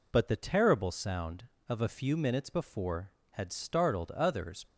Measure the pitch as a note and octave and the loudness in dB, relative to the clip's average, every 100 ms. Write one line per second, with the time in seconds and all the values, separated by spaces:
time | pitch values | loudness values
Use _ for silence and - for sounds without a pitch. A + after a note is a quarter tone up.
0 | _ A#2+ - A2 - F#3+ A3+ B2 F#2 - | _ 2 2 -2 2 4 6 6 2 -4
1 | G2+ F2+ E2 E2+ A#2+ _ - A2 A2+ - | -4 -4 -4 -8 -14 _ -6 -2 -2 0
2 | C3 D#3+ C#3+ C3 - F3 - - F2+ E2+ | -2 0 0 0 -2 -6 -6 -4 -2 -4
3 | F#2+ _ _ - F#2 - - D#3+ E3+ G2 | -6 _ _ -8 -6 -8 -2 2 2 2
4 | E2+ - F3 A#2+ E2+ E2+ - | -4 0 0 0 -8 -10 -16